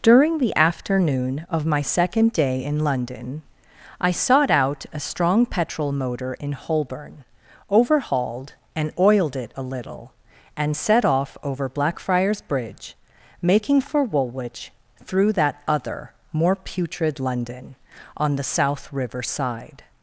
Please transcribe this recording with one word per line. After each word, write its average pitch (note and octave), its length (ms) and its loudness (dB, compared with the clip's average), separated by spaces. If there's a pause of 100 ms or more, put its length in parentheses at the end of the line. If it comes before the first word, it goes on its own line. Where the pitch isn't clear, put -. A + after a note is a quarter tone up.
During D4 360 6
the B3+ 160 0
afternoon D#3 920 0
of D#3 200 -2
my D3 160 0
second G3+ 500 2
day C3 300 0
in D3+ 200 -2
London, B2+ 600 -4 (560)
I F3+ 100 0
sought B3+ 400 2
out C#3+ 420 2
a D3+ 80 -6
strong F#3 460 2
petrol D#3 460 -2
motor B2+ 480 -4
in C#3+ 140 -4
Holborn, D3 720 -4 (460)
overhauled C#3+ 840 0 (220)
and D#3 220 -2
oiled F#3+ 380 4
it B2 200 -6
a C3 60 -6
little, B2+ 520 -10 (440)
and D3+ 180 0
set A3 300 2
off C#3 400 0
over C#3 240 -4
Blackfriars F#3 760 0
Bridge, A#2 540 -6 (460)
making A3 400 4
for C#4+ 240 0
Woolwich C3 680 -4 (320)
through G3+ 300 2
that D#3 240 0 (100)
other C#3 460 -4 (180)
more E3+ 240 2
putrid D#3+ 640 -4
London B2+ 560 -4 (400)
on C#3+ 220 0
the C#3 60 -4
south C#3+ 500 0
river C3 280 -4
side. B2 640 -6 (200)